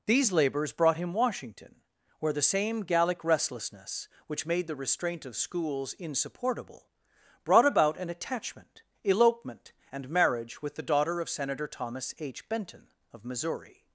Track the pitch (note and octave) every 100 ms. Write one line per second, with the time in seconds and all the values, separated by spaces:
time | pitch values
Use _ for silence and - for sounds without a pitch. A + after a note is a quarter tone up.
0 | - B3+ A#3 F3+ C#3 C#3+ D3+ - E3 D#3
1 | F3 F#3 B3 - B2 - - - _ _
2 | _ _ D#3 D3 - G3 G#3+ A3+ F3 E3+
3 | E3+ F3 E3 D#3 - A#2+ - G2 F#2+ -
4 | - _ _ D3+ D#3 F3 E3 C#3 C3 -
5 | F3 E3+ C3 A2 - F3 D#3 C#3 C3+ -
6 | E3+ C3+ B2 - B3 F3+ F#2+ - _ _
7 | _ _ _ _ - G3 C#4 G3+ D3+ D#3
8 | F3 E3+ - B3 - - - - _ _
9 | G3+ F#3+ A#3 A3+ B2+ A2 - _ _ C#3
10 | C3 E3+ E3 A#2+ A#2 - D3 - C#3+ D3
11 | D3 E3+ E3 - C#3 C3+ D3+ - A#2+ B2+
12 | - - D3 B2 - A3 G3+ - _ _
13 | _ A2+ A2+ B2 D#3+ B2+ A2 - _